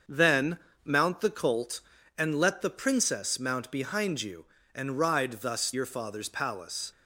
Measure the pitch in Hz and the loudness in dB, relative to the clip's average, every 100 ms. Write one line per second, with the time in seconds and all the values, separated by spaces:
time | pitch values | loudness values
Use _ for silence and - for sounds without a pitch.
0 | - 139 165 139 147 175 - _ - 143 | -8 4 6 6 2 -4 -12 _ 0 4
1 | 170 180 214 - 151 117 120 - _ - | 4 2 -2 2 0 0 -2 -10 _ -20
2 | - - 160 147 180 190 185 - 269 262 | -16 -4 -2 2 2 2 -6 -2 0 2
3 | - 113 98 - 131 127 120 139 123 202 | 2 -2 -4 -4 -2 -2 -2 -6 -2 -2
4 | 208 143 107 85 - _ _ - 135 135 | -2 -2 -6 -10 -18 _ _ -6 -4 0
5 | 165 151 131 113 127 117 - 127 127 127 | 2 2 0 -2 -4 -2 -2 -2 -4 -6
6 | 110 104 104 - 135 101 87 - - _ | -6 -6 -8 -4 -4 -4 -10 -10 -10 _